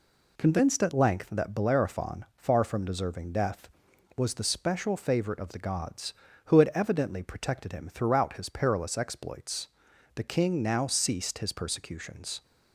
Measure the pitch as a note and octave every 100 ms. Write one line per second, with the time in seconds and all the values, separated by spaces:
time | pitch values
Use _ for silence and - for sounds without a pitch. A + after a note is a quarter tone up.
0 | _ _ _ - D#3+ E3+ C4+ - F#3+ C3+
1 | C3 F2+ - G#2 - G#2+ G#2+ C3+ G2 -
2 | - F#2 - _ - A#2+ A2+ G#2+ F#2+ F#2
3 | F#2 F2 E2+ F#2 G2 F#2 - _ _ _
4 | _ - B2 - - - E3+ F3+ G#3+ F#3+
5 | - B2 G#2 G#2 F#2 F2+ F#2+ F#2 E2+ -
6 | - - - - - D#3+ D3+ E3+ G#3+ F3+
7 | A#2+ F#2 F2+ - - - F#2+ F2+ E2+ -
8 | A#2 C3 A#2+ - - - C3+ G2+ E2 -
9 | A#2+ - - - - - - _ _ _
10 | _ - - - F3+ E3+ A2 A#2 C3+ -
11 | - F#2 - - G2 - E2+ - - E2
12 | - D#2+ - - _ _ _